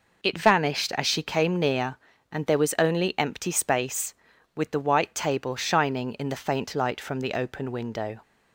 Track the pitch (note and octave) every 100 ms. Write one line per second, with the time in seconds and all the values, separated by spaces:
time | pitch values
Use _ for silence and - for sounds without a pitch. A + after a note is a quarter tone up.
0 | _ _ F#3+ E3 A3 F#3 D3 D3 - -
1 | C#3 - - D#3+ E3 F3+ D3+ C3 B2+ C3
2 | _ _ _ D#3 D3+ D3 D3+ - D#3+ E3+
3 | F#3 - D3 - F3+ - - B2+ B2+ -
4 | - _ _ _ _ - D#3 D3 C#3+ C#3+
5 | - - D#3 C3+ C3 B2+ - E3 D3 C3
6 | B2 - C#3 C3 - C3+ - C#3+ B2 -
7 | - C3+ C3 - B2+ - C3 A#2+ A#2 A2+
8 | G#2+ A2 _ _ _